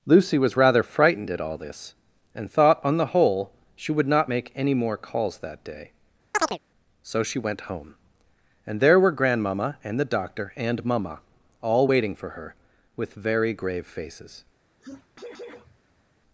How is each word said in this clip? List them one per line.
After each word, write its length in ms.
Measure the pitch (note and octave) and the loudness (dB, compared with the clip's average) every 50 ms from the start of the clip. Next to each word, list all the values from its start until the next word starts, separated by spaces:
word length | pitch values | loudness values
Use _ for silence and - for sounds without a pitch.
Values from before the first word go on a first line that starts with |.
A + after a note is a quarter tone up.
| _ | _
Lucy 320 | C3+ D3+ G3+ F#3 - - C#3+ | 8 6 6 6 4 0 2
was 180 | C3 A#2+ - | 2 2 4
rather 240 | C3 C3 C3 A#2+ A#2 | 6 4 6 6 4
frightened 480 | - - - - D3+ E3+ E3 - G#2 G2+ | 2 2 2 4 4 4 4 0 -6 -6
at 120 | F2+ - | -6 -6
all 160 | D2+ D#2+ D#2+ | -6 -8 -8
this, 360 | - D#2 D2 - - - - _ _ _ _ _ _ _ _ _ | -8 -10 -12 -12 -14 -16 -18 _ _ _ _ _ _ _ _ _
and 180 | A#2 A2 - | -10 -10 -2
thought, 320 | - - D3 D3+ D#3+ - - | 2 4 6 6 4 4 0
on 140 | C#3 D3+ | -2 0
the 100 | E3 D#3 | 0 -2
whole, 440 | A#2 - F3+ E3 A2+ F#2+ F#2+ G2 - _ _ _ _ _ | 0 2 2 4 4 2 -2 -6 -8 _ _ _ _ _
she 160 | - - - | -12 -6 -2
would 160 | D#3 D3+ C#3+ | -2 -2 0
not 240 | C3+ D3+ D3+ D3+ - | 2 2 0 0 0
make 240 | B2 B2 A#2 - _ | -2 -4 -4 -6 _
any 180 | C#3 C3+ C#3 | -4 0 0
more 240 | C#3 B2 A#2 A2+ G#2+ | 2 2 0 -2 -4
calls 420 | - - - - B2 A2+ F#2+ - - | -6 -10 -6 -4 -2 -2 -2 -4 -8
that 260 | - D#2+ D#2 - _ | -12 -14 -14 -12 _
day. 260 | - D2+ D2 D#2 - _ _ _ _ _ _ _ _ - - - - - - _ _ _ _ _ _ _ _ | -14 -14 -14 -16 -18 _ _ _ _ _ _ _ _ 0 0 0 0 -2 -10 _ _ _ _ _ _ _ _
So 200 | _ - - A2+ | _ -4 -2 -2
she 160 | A2 - - C3 | -2 0 -4 -4
went 220 | A2 G#2+ G2+ - | -4 -4 -4 -4
home. 320 | - - G2 D#2+ D2 D2+ - _ _ _ _ _ _ _ _ _ _ _ _ _ _ | -8 -10 -10 -10 -10 -16 -20 _ _ _ _ _ _ _ _ _ _ _ _ _ _
And 140 | - G#2+ G#2+ | -8 -2 2
there 180 | B2+ D3 F3 F#3+ | 6 6 6 6
were 140 | F#3 F#3+ | 6 2
Grandmamma 680 | D#3 C3 C3+ C3 B2 A#2 G#2+ G2 F#2+ G2 G#2+ C#3 D3 _ - | 2 2 0 2 2 2 0 -2 -2 -2 -4 -4 -6 _ -10
and 140 | G#2+ G#2+ B2+ | -6 -4 -4
the 60 | C#3+ | -2
doctor 480 | B2 A#2+ G#2 F#2 F2+ - - G2+ F#2+ - | -2 -2 -4 -4 -6 -8 -10 -10 -10 -8
and 280 | - A#2+ A#2 A#2+ A2 G#2 | -6 -4 -4 -4 -2 -2
Mamma, 360 | A#2+ B2 A#2 F#2+ E2+ D#2 - _ _ _ _ _ _ _ _ | -2 -2 -2 -2 -6 -10 -14 _ _ _ _ _ _ _ _
all 260 | - A2+ A2+ B2 C#3 | -2 2 2 4 4
waiting 320 | C3 C3+ C3 A2 G2+ F#2 | 4 4 2 2 0 -6
for 140 | - - E2+ | -8 -12 -14
her, 240 | - E2+ D#2+ D#2+ - _ _ _ _ _ _ _ _ | -12 -12 -16 -16 -18 _ _ _ _ _ _ _ _
with 180 | - A2+ - - | -8 -8 -8 -8
very 380 | G#2+ G2 A2 A2 A2+ A2+ A2+ | -6 -2 0 0 2 0 0
grave 340 | G#2+ F2+ F#2+ F#2 F2+ F2 E2 | -2 -4 -4 -4 -4 -4 -8
faces. 580 | - - F#2 D#2+ D2+ - - - - - - _ _ _ _ _ _ _ _ _ C4+ C4+ - _ _ _ - - A#4+ - F4+ A#4+ G#4+ - - - _ _ _ _ _ _ _ _ _ _ _ _ _ | -8 -12 -12 -10 -10 -12 -18 -20 -20 -20 -20 _ _ _ _ _ _ _ _ _ -20 -20 -20 _ _ _ -20 -18 -18 -16 -16 -16 -18 -18 -20 -20 _ _ _ _ _ _ _ _ _ _ _ _ _